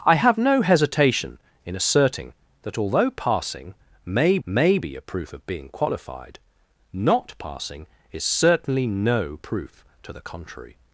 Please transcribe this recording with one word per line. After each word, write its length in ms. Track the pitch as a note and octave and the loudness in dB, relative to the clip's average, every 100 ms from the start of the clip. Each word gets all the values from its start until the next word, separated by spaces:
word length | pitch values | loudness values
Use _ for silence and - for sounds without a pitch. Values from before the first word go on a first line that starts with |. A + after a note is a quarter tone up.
I 100 | - | 4
have 220 | E3 B3 A3+ | 4 4 4
no 240 | C4 C4+ | 4 4
hesitation 760 | F3 E3+ D3 - C#3+ - B1+ A#1+ _ _ | 4 4 4 4 2 2 -6 -14 _ _
in 100 | - | -10
asserting, 580 | F#2 - C#3+ C3+ - - _ _ _ | -4 2 4 4 0 -14 _ _ _
that 140 | G#2+ A#2 | -8 -4
although 340 | G2+ C3 B3+ | 0 2 0
"passing" 640 | - C3 G2+ - C2+ D2 - _ _ | -2 0 0 -2 -10 -14 -18 _ _
may 340 | - G2+ D#3+ F#3+ - | -4 2 2 2 0
may 340 | G#2 E3 G3 | 2 4 2
be 180 | D#2 C2+ | -2 -10
a 60 | |
proof 300 | - F#2 D2+ | -8 -8 -6
of 140 | C#2+ - | -12 -8
being 220 | F2 C2+ | -8 -8
qualified, 680 | - D3+ - - C2 B1+ - _ _ _ _ _ | -4 -4 -4 -8 -14 -16 -20 _ _ _ _ _
"not 420 | F#2 A#2 A#3+ - - | -2 2 2 0 -14
passing" 480 | - C#2 - D2 D#2+ _ _ | -12 -10 -12 -12 -16 _ _
is 140 | D#2 | -8
certainly 600 | - - E3 E3 - C3 B2 | -4 2 4 4 0 -2 0
no 500 | G2 G#2+ A#2+ D#2 D#2 | 0 2 0 -2 -8
proof 420 | - G#2+ C#2 - _ _ | -6 -6 -6 -16 _ _
to 100 | - | -16
the 100 | D#2+ | -14
contrary. 540 | - E2+ D#2 - A#1+ - _ | -12 -14 -14 -16 -18 -20 _